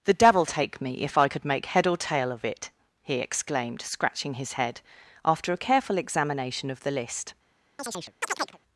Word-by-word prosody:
"The 200 Hz, -, +7 dB
devil 195 Hz, -4 st, +8 dB
take 145 Hz, -2 st, -2 dB
me 130 Hz, 0 st, -5 dB
if 145 Hz, +1 st, -4 dB
I 140 Hz, -1 st, +8 dB
could 140 Hz, -, -4 dB
make 140 Hz, -2 st, 0 dB
head 180 Hz, -1 st, +4 dB
or 175 Hz, -1 st, +3 dB
tail 130 Hz, -5 st, 0 dB
of 120 Hz, -, -7 dB
it!" -, -, -5 dB, 0.3 s
he -, -, -3 dB
exclaimed, 125 Hz, -4 st, -2 dB
scratching 140 Hz, -3 st, -2 dB
his 130 Hz, -1 st, -6 dB
head, 120 Hz, 0 st, -2 dB, 0.4 s
after 160 Hz, +2 st, +2 dB
a 175 Hz, -, -1 dB
careful 255 Hz, -5 st, +2 dB
examination 140 Hz, -4 st, -1 dB
of 130 Hz, 0 st, -8 dB
the 140 Hz, -, -2 dB
list. 125 Hz, -4 st, -5 dB
140 Hz, 170 wpm, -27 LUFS, 130-175 Hz, 0.4 s, devil